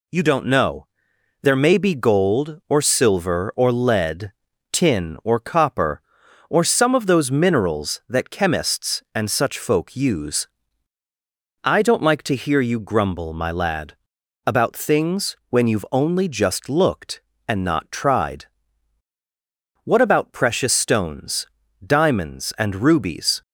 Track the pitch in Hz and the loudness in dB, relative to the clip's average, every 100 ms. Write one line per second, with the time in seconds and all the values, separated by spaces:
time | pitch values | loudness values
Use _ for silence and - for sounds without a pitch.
0 | _ - 151 135 113 135 98 73 _ _ | _ 0 2 2 2 2 2 -4 _ _
1 | _ _ _ _ 139 135 151 190 196 143 | _ _ _ _ 0 2 4 4 2 0
2 | 120 101 95 113 151 156 _ 147 - - | 2 4 2 0 -2 -12 _ 0 0 2
3 | 120 92 90 87 101 - 127 123 123 107 | 2 2 0 -2 -4 0 0 2 2 2
4 | 82 80 104 _ _ _ _ - 170 107 | 0 -6 -12 _ _ _ _ 0 2 2
5 | 82 76 110 117 - 170 151 - 80 73 | -2 -6 -2 -2 0 0 0 0 -2 -4
6 | _ _ _ _ _ 160 170 - 240 262 | _ _ _ _ _ 0 2 2 2 2
7 | 196 170 127 139 185 151 90 76 76 - | 2 2 2 0 2 2 0 -2 -6 -10
8 | _ 123 - - 196 101 - - - - | _ -4 -4 -2 0 0 -2 -6 -6 -8
9 | _ 113 107 - 139 - - 98 - 127 | _ -6 -4 -2 -2 -4 -2 -2 -2 -4
10 | 135 87 73 - - _ _ _ _ _ | -2 -2 -4 -8 -8 _ _ _ _ _
11 | _ _ _ _ _ _ 131 180 220 233 | _ _ _ _ _ _ -2 2 2 2
12 | 156 151 - 131 - 143 123 117 98 107 | 2 0 -2 -4 0 0 2 -2 0 0
13 | 98 87 80 80 82 85 85 78 76 _ | 0 -2 -6 -4 -4 -2 -2 -4 -10 _
14 | _ _ _ _ - 120 113 - - 151 | _ _ _ _ -2 0 0 -2 0 0
15 | 160 196 - - _ 123 117 107 - 127 | 0 -4 -6 -10 _ 2 2 0 0 0
16 | 151 180 190 107 98 - - 147 170 78 | 0 0 -2 0 -2 -2 -4 0 0 0
17 | - - _ _ - 104 90 80 - - | -14 -16 _ _ -6 -2 -2 -2 -6 -4
18 | 143 123 76 71 - _ _ _ _ _ | 0 0 -2 -8 -18 _ _ _ _ _
19 | _ _ _ _ _ _ _ _ - 214 | _ _ _ _ _ _ _ _ 0 2
20 | 240 165 - - 123 - 127 - - 117 | 4 2 0 -2 0 0 -2 -2 2 0
21 | 85 71 - - - _ _ _ 95 147 | 0 -8 -8 -8 -8 _ _ _ -2 2
22 | 160 117 78 65 - - 107 95 135 165 | 2 0 -4 -8 -12 -4 -4 0 2 2
23 | 92 - - - _ | 0 -6 -6 -6 _